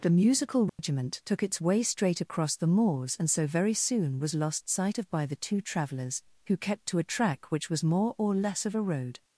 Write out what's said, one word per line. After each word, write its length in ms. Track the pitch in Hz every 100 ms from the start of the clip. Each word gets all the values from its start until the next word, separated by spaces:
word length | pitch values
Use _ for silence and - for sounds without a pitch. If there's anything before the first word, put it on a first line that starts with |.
The 80 | 180
musical 560 | 170 214 262 285 262
regiment 580 | 208 - - 139 127 -
took 180 | - 202
its 160 | 196 -
way 240 | 165 208
straight 380 | 233 - 185 170
across 340 | - - 156
the 120 | - 165
moors 500 | 190 226 135 127 -
and 100 | 160
so 160 | -
very 280 | 151 165 202
soon 440 | 220 - 240 151 131
was 160 | 151
lost 360 | 156 151 156 -
sight 280 | - 190 214
of 140 | 202
by 140 | 165
the 100 | 143
two 240 | 143 - 202
travellers, 640 | - 175 143 131 127 - _ _ -
who 80 |
kept 300 | 190 202 202
to 140 | - 175
a 100 | 165
track 420 | - 226 135 -
which 180 | 156 -
was 140 | 160
more 320 | 160 175 226 -
or 160 | 208
less 320 | 190 202 185
of 100 | 214
a 60 | 220
road. 380 | 196 147 123 123 _